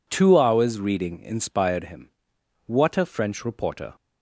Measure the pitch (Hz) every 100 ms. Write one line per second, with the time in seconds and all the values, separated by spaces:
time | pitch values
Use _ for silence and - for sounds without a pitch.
0 | _ - 190 175 123 113 120 107 101 98
1 | 90 85 - 113 - 101 92 90 85 80
2 | - _ _ _ _ _ - 120 156 -
3 | 180 - 104 101 113 - 87 - 58 -
4 | _ _